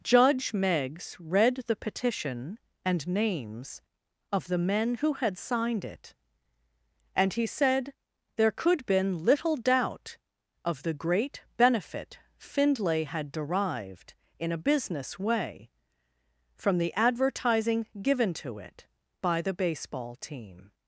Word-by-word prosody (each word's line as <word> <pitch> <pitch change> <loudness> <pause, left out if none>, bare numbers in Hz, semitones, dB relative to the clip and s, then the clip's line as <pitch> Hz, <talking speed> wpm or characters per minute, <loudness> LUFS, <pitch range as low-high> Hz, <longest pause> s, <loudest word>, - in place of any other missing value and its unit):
Judge 255 +2 +6
Meggs 170 -7 -1
read 215 +10 +3
the 225 - +2
petition 190 - -4 0.3
and 175 -5 +1
names, 160 - -3 0.5
of 195 -3 -1
the 180 0 0
men 210 +7 +1
who 300 +5 +1
had 225 -9 -1
signed 230 -2 -1
it; - - -12 1.0
and 190 0 +4
he 235 0 0
said 265 +2 +1 0.4
there 220 0 +5
could 335 +1 +1
been 190 -4 +1
little 310 +2 +4
doubt 255 +1 0 0.5
of 170 -5 -3
the 165 - -1
great 175 - -1
benefit 240 -3 +2 0.2
Findlay 220 - +1
had 155 -1 -5
derived 150 - -4 0.3
in 165 0 -2
a 165 -1 -5
business 200 - -1
way 195 - -2 0.9
from 185 - +1
the 170 -1 0
advertising 230 -1 +2
given 240 -5 +2
to 120 -8 -8
it 100 - -16 0.3
by 170 -2 +1
the 195 +3 -2
baseball 145 -9 -4
team. 105 - -12
195 Hz, 125 wpm, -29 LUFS, 160-240 Hz, 1.0 s, Judge